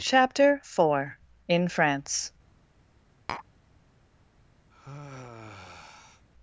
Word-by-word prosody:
CHAPTER 280 +2 +4
four: 145 - -1 0.3
In 175 0 +1
France. 150 -6 -1
175 Hz, 35 wpm, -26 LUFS, -, 0.3 s, CHAPTER